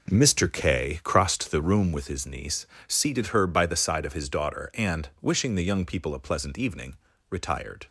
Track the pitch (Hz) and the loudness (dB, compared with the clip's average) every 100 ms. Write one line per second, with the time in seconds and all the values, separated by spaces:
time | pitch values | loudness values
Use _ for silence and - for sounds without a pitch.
0 | - 98 143 - 92 - 82 62 67 85 | 4 6 6 6 0 2 2 2 0 -4
1 | - 95 98 - - - 80 104 92 76 | 4 4 4 0 -2 0 4 4 4 0
2 | 67 67 69 65 76 - - - - - | -4 -8 -8 -10 -6 -6 -8 -20 -4 0
3 | 156 127 95 110 92 82 87 90 - 80 | 0 0 2 2 4 2 2 0 0 -2
4 | 76 80 71 76 73 - 73 - 104 82 | -4 -6 -4 -2 -4 -6 -10 -4 -2 -2
5 | 76 _ 127 170 131 95 87 98 87 90 | -6 _ -2 0 0 0 0 0 -2 -4
6 | 80 71 - 78 67 73 127 73 62 67 | -4 -6 -4 -4 -4 -4 -4 -6 -14 -16
7 | _ _ _ 92 - 71 52 50 - | _ _ _ -8 -4 -4 -4 -14 -18